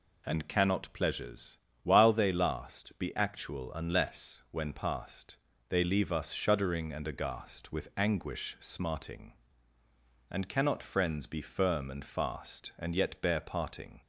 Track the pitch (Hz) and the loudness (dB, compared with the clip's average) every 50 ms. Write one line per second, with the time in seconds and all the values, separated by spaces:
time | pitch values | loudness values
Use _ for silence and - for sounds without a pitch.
0 | _ _ _ _ - - 80 78 - - - 107 98 98 92 90 - - _ - | _ _ _ _ -6 -4 -2 -2 -4 0 4 4 4 4 4 0 -2 -10 _ 0
1 | 95 82 76 - 65 60 58 55 - - - _ _ _ _ _ _ 85 92 104 | 0 0 0 -2 -8 -10 -10 -10 -12 -12 -12 _ _ _ _ _ _ 8 8 10
2 | 110 113 110 110 104 98 87 87 90 82 67 60 62 - - - - - - _ | 10 10 8 6 4 4 4 4 2 2 2 -2 -6 -10 -12 -12 -14 -14 -6 _
3 | 90 - - - 104 98 - - - - 73 67 64 - - 82 82 85 87 92 | -4 -4 0 -2 -2 -2 -2 -8 -8 -6 -6 -6 -6 -6 -6 -4 -2 2 2 2
4 | 73 - - - - - - - _ _ - 80 78 76 71 - - 87 73 65 | 2 2 -2 -6 -6 -6 -6 -8 _ _ -4 -4 -4 -4 -4 -2 -2 -2 -2 -2
5 | - - - - - - - _ _ _ _ _ _ _ 90 90 87 87 95 101 | -6 -10 -14 -14 -14 -16 -20 _ _ _ _ _ _ _ 2 2 4 4 4 2
6 | 98 82 85 80 73 - - - - - 104 101 101 90 87 82 80 78 71 76 | 2 2 0 -2 -2 -2 -6 -2 4 4 4 4 4 0 0 -2 -2 -4 -6 -4
7 | 73 78 73 69 76 69 64 57 - - - - - - - 78 - - _ - | -4 -6 -4 -2 -4 -4 -4 -6 -10 -12 -14 -14 -10 -4 -6 -6 -6 -4 _ 0
8 | 101 107 107 90 - 71 62 - - - - - - - - - 90 82 80 73 | 2 2 2 0 -2 -4 -6 -6 -6 -8 -8 -6 -4 -4 -2 -2 -2 -2 -2 -4
9 | - - 58 53 55 55 - _ _ _ _ _ _ _ _ _ _ _ _ _ | -6 -10 -10 -12 -14 -18 -20 _ _ _ _ _ _ _ _ _ _ _ _ _
10 | _ _ _ _ _ _ - 95 92 - - 139 143 147 123 - - - - 98 | _ _ _ _ _ _ -2 -2 -2 0 0 2 2 2 0 -2 -6 -2 0 2
11 | 92 82 80 73 71 - - 78 71 - - - 95 92 85 73 67 67 67 71 | 2 2 0 -4 -4 -4 -6 -6 -6 -6 0 2 2 4 4 2 -2 -4 -8 -8
12 | - - - 85 78 65 53 - - - - - - - - - 80 85 85 92 | -10 -6 -2 0 0 0 -2 -6 -10 -10 -12 -10 -12 -14 -10 -6 -4 0 2 2
13 | 92 - - - - 87 85 78 - - - 87 80 - - - 50 50 - 55 | 2 0 -2 -2 0 2 2 2 -2 -2 -2 -2 -2 -2 -6 -10 -12 -12 -14 -20
14 | _ | _